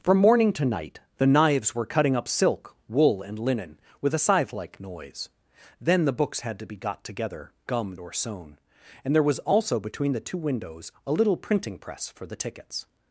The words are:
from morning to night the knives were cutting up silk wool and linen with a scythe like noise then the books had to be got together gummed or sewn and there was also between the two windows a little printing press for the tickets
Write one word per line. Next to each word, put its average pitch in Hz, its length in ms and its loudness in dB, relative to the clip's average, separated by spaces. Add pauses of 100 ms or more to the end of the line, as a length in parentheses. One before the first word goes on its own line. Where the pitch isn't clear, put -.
from 190 140 6
morning 220 360 6
to 147 120 -2
night 90 360 -4 (180)
the 135 80 4
knives 143 480 4
were 117 100 -2
cutting 143 300 2
up 120 120 -2
silk - 480 0 (140)
wool 117 320 2
and 101 160 -10
linen 107 420 -4 (220)
with 139 140 0
a 156 40 -2
scythe 165 360 2
like 95 260 -10
noise 85 500 -12 (520)
then 165 240 2
the 135 100 2
books 143 240 -2
had 110 220 -6
to 104 60 -12
be 104 100 -12
got 101 260 -8
together 98 480 -8 (160)
gummed 104 320 -4
or 87 160 -14
sewn 87 460 -8 (440)
and 143 120 0
there 156 80 6
was 143 160 2
also 185 400 0
between 135 340 -2
the 113 80 -2
two - 160 -8
windows 104 560 -6 (140)
a 139 60 -2
little 202 220 2
printing 101 440 -2
press - 320 -12
for - 160 -14
the 90 100 -12
tickets - 480 -10 (260)